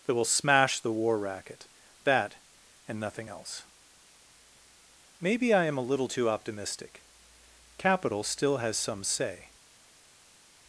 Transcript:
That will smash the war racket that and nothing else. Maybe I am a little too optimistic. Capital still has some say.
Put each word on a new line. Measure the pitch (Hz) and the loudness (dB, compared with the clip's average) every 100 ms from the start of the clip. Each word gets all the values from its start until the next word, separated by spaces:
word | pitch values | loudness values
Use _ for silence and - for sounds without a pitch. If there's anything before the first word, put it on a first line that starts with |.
That | - | 0
will | 120 | 0
smash | 110 - 147 139 131 - | 2 2 4 6 6 2
the | 120 | -2
war | 110 113 110 | 0 0 0
racket | 98 95 - - - - - - | -2 -8 -14 -20 -20 -20 -20 -4
that | - 131 104 - - - - - - | 2 2 0 -10 -20 -20 -20 -20 -12
and | 107 | -8
nothing | 107 - 107 | -8 -8 -14
else. | 101 - - - - - - - - - - - - - - - - - - | -14 -14 -14 -16 -20 -20 -20 -20 -20 -20 -20 -20 -20 -20 -20 -20 -20 -20 -6
Maybe | 170 233 240 | -2 0 4
I | 202 | 6
am | 160 139 | 4 0
a | |
little | 120 135 | 0 0
too | 123 - 117 | 0 2 2
optimistic. | 107 - 104 101 - - - - - - - - - - - | 2 -4 -8 -8 -10 -14 -20 -20 -20 -20 -20 -20 -20 -20 -2
Capital | 190 185 127 104 | 0 2 0 -4
still | 104 - 143 135 | -4 -2 0 0
has | 113 107 | -2 -4
some | - 101 | -6 -6
say. | 98 - 123 92 - - - - - - - - - - - - | -6 -4 -4 -6 -20 -20 -20 -20 -20 -20 -20 -20 -20 -20 -20 -20